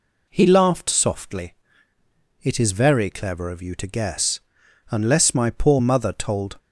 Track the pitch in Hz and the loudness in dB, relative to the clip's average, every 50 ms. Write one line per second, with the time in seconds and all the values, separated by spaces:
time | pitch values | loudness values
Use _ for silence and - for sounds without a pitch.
0 | _ _ _ _ _ _ _ - - 175 185 190 185 185 170 - - - - - | _ _ _ _ _ _ _ 4 6 6 6 6 6 4 0 -2 -4 -4 -2 0
1 | - 107 - - - - - 92 87 87 _ _ _ _ _ _ _ _ _ _ | 0 0 -2 -4 -10 -12 -10 -10 -10 -12 _ _ _ _ _ _ _ _ _ _
2 | _ _ _ _ _ _ _ _ _ 135 - - 117 104 95 98 127 147 147 120 | _ _ _ _ _ _ _ _ _ -4 -2 0 0 0 0 2 2 4 4 2
3 | 104 92 _ - - 98 87 85 87 87 90 85 90 90 87 - - 92 - 117 | 0 -4 _ -8 -8 -8 -6 -6 -8 -10 -10 -10 -10 -10 -10 -10 -10 -8 -6 -6
4 | 110 92 87 - - - - - _ _ _ _ _ _ _ _ _ - - 110 | -6 -6 -4 -4 -4 -4 -4 -6 _ _ _ _ _ _ _ _ _ -6 -4 -2
5 | 107 113 139 165 - - - 131 117 117 - - - 147 143 131 120 120 131 131 | 0 2 2 2 2 0 0 0 -2 -2 -2 2 4 4 4 4 2 2 0 0
6 | 113 101 87 - - - 107 101 98 98 - - _ _ | -2 -4 -6 -6 -6 -4 -4 -4 -4 -8 -12 -16 _ _